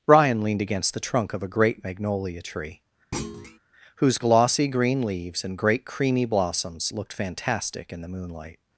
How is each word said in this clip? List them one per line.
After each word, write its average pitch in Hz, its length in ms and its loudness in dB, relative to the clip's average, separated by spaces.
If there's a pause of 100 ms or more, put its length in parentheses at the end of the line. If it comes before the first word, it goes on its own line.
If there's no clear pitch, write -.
Brian 147 340 6
leaned 107 200 0
against 98 320 -2
the - 60 -8
trunk 110 340 -2
of 95 100 -6
a 98 40 -6
great 110 360 2
magnolia 95 580 -4
tree, 80 400 -10 (1160)
whose 135 220 2
glossy 120 500 4
green 127 340 0
leaves 90 400 -4
and 95 160 -8
great 110 260 2
creamy 127 400 0
blossoms 90 680 -2
looked 104 220 -8
fantastic - 800 -6
in 85 120 -10
the 85 60 -12
moonlight. 85 500 -10 (180)